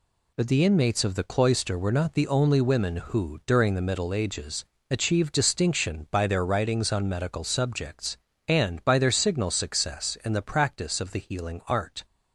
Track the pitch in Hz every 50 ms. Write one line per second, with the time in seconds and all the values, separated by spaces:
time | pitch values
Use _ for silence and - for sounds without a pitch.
0 | _ _ _ _ _ _ _ - 120 120 131 135 165 196 202 175 131 117 110 -
1 | - 104 92 - 90 - - - 127 127 127 - - - 92 87 92 101 117 139
2 | 160 156 - 151 147 - 139 135 147 147 143 139 123 123 135 123 101 87 85 87
3 | - - - 113 95 78 73 78 _ - 123 123 113 104 95 92 92 92 95 90
4 | 87 87 95 107 110 104 - - 76 78 - - - _ _ _ _ _ 139 -
5 | - - 170 170 165 147 - 143 131 - - - 180 175 156 - - 104 82 78
6 | 76 _ - 101 104 101 98 92 90 90 98 101 110 113 113 113 107 - 110 101
7 | 101 98 92 90 90 90 - - 82 - - - 127 123 113 - 85 - - _
8 | - - - _ _ _ _ _ _ - 160 165 117 92 85 85 _ 131 127 135
9 | 131 131 - - - 214 180 131 101 87 - - 95 - - - - - - -
10 | - - - - - 117 107 104 - - - 156 143 135 _ - - - - -
11 | 95 92 - 101 - _ 98 90 85 82 85 85 - - 127 113 95 - _ -
12 | - _ _ _ _ _